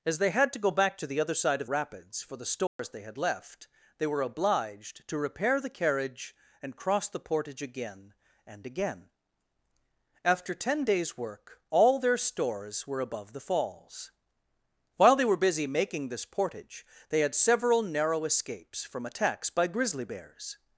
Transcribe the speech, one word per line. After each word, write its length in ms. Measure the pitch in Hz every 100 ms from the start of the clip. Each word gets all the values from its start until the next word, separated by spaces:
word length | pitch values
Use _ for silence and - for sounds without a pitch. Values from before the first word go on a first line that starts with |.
As 120 | - 156
they 140 | 196
had 200 | 190 277
to 60 | 240
go 120 | 202
back 260 | 165 196 -
to 100 | 139
the 120 | 139
other 160 | 156
side 260 | 156 160 139
of 80 | 120
rapids 540 | 139 147 95 90 -
for 160 | - 127
the 80 |
stores 460 | 120 - 185 - 117
they 100 | 113
had 160 | 107 113
left, 520 | 170 101 - - - _ _ _
they 100 | 156
were 140 | 147
obliged 840 | 127 113 190 175 110 104 110 - -
to 100 | 151
repair 420 | 143 - 208 277
the 100 | 254
carriage 640 | - 165 139 135 120 - _ _ _
and 160 | 135 -
cross 320 | 190 202 -
the 100 | 175
portage 440 | - 156 147 131
again 500 | 139 127 113 98 98 _ _ _ -
and 200 | 104 123
again. 420 | 139 196 95 87 _ _ _ _ _ _ _ _ _ _ _
After 300 | 175 180 -
ten 320 | 180 240 302
days' 320 | 240 190 143 -
work 460 | 113 104 - - _
all 280 | 160 226 262
their 180 | 247 247
stores 680 | - - 135 101 104 - -
were 140 | 135
above 320 | 120 110 101
the 80 | 131
falls. 680 | - 180 113 90 - - - _ _ _ _ _ _ _ _ -
While 180 | 208
they 100 | 262
were 120 | 247 185
busy 300 | 185 156 143
making 420 | 147 196 165 135
this 160 | 120
portage 600 | - - 190 104 - - - - -
they 120 | 156
had 140 | 147
several 460 | - - 233 240 233
narrow 440 | 208 151 156 160
escapes 600 | 156 - - 104 82 -
from 220 | - 127 120
attacks 420 | - 202 107 -
by 200 | - 175
grizzly 360 | 196 247 147
bears. 540 | 120 101 80 - - - _